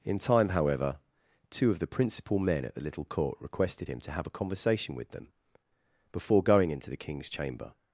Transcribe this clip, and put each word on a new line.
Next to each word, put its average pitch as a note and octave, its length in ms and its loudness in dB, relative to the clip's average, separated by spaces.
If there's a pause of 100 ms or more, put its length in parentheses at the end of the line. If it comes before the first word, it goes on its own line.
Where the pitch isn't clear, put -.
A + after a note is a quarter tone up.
In G2+ 140 -2
time, A2+ 320 4
however, C#2+ 480 0 (540)
two B2+ 180 2
of F#2+ 80 2
the E2 80 -2
principal - 540 -2
men E2+ 260 0
at A1+ 80 -8
the B1 80 -8
little D2+ 240 -6
court - 340 -2
requested - 500 -2
him B1+ 140 -8
to - 100 -10
have D#2+ 140 -4
a - 100 -10
conversation G2 600 -2
with A#1+ 160 -10
them, - 220 -16 (800)
before G2 280 6
going F#2+ 300 6
into C#2 180 -8
the C2+ 80 -8
king's C#2+ 320 -8
chamber. C2 440 -8 (200)